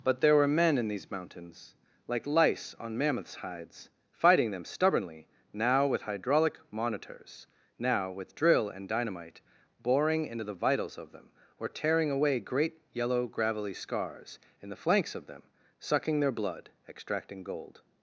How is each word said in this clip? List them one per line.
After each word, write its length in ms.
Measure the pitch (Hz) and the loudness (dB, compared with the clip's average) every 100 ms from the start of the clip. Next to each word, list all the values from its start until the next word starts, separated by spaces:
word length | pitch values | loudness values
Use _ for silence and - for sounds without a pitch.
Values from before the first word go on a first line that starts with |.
But 180 | - 127 | 0 2
there 140 | 151 | 4
were 120 | 151 143 | 6 6
men 320 | 151 170 139 | 4 4 4
in 80 | 110 | 0
these 240 | 104 - | -4 -6
mountains, 640 | 98 87 90 87 82 - _ _ _ - | -8 -8 -12 -14 -16 -20 _ _ _ -4
like 180 | 120 | -4
lice 480 | 143 156 151 98 - - | 2 4 4 2 -8 -10
on 180 | 113 113 | -6 0
mammoths' 380 | 147 120 87 | 0 0 -6
hides, 540 | - 95 87 82 - - _ _ | -10 -10 -10 -12 -16 -20 _ _
fighting 380 | _ 170 180 117 | _ 6 6 2
them 160 | 95 | -2
stubbornly, 600 | 85 - 190 147 90 80 - _ _ | -8 0 2 2 -2 -10 -18 _ _
now 320 | 104 117 135 | -2 2 2
with 180 | 143 120 | 2 0
hydraulic 540 | - 101 120 147 160 - _ | -2 -4 2 2 2 -2 _
"monitors," 760 | 107 117 104 - - - - - _ _ - | -4 -2 -4 -8 -16 -16 -20 -20 _ _ -4
now 340 | 123 113 95 | 0 0 0
with 220 | 92 92 | -6 -10
drill 340 | - 165 143 104 | 0 4 4 2
and 220 | 92 98 | -6 -2
dynamite, 520 | 113 117 90 82 - _ _ _ _ | -2 -2 -4 -10 -18 _ _ _ _
boring 460 | 117 135 151 160 | 2 2 4 0
into 180 | 156 117 | -2 -4
the 120 | 104 | -6
vitals 420 | 92 120 135 92 - | -2 0 2 -2 -6
of 140 | 80 | -12
them, 180 | - - _ _ _ | -14 -20 _ _ _
or 100 | 113 | -8
tearing 400 | - 156 165 151 | -2 2 2 2
away 300 | 139 147 131 | 2 2 2
great 420 | 98 127 160 - _ | 0 0 0 -4 _
yellow 340 | 120 120 123 120 | -4 0 0 0
gravelly 480 | 117 110 107 104 | 0 0 0 -4
scars 640 | 90 - 113 90 67 - - _ _ | -6 -4 -2 -2 -6 -16 -20 _ _
in 80 | 101 | -12
the 80 | 98 | -4
flanks 380 | 156 202 - | 2 2 0
of 120 | 95 73 | -8 -10
them, 160 | 71 _ _ _ _ | -16 _ _ _ _
sucking 400 | - 147 - 151 | -2 0 2 2
their 120 | 143 | 0
blood, 360 | 110 101 82 - _ - | 0 -4 -4 -14 _ -20
extracting 560 | - - 101 - 98 | -18 -6 -6 -6 -10
gold. 380 | 92 87 78 - _ _ | -8 -8 -8 -18 _ _